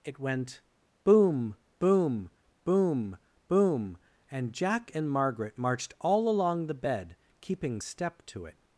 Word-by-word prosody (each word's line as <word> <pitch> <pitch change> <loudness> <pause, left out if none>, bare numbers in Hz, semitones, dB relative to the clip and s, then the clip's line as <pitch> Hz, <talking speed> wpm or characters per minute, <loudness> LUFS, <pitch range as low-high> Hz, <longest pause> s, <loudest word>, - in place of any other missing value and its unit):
It 145 -2 -11
went 130 -2 -5 0.4
Boom! 175 - +6 0.2
Boom! 160 - +3 0.3
Boom! 155 - +1 0.3
Boom! 155 - +2 0.3
and 125 -4 -5
Jack 215 - -1
and 155 -2 -2
Margaret 120 -6 -1
marched 125 0 -2
all 220 +3 +3
along 175 -6 +1
the 155 - -3
bed, 95 - -5 0.2
keeping 150 - -5
step 170 - -7
to 90 -5 -12
it. 80 - -18
140 Hz, 130 wpm, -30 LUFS, 115-180 Hz, 0.4 s, Boom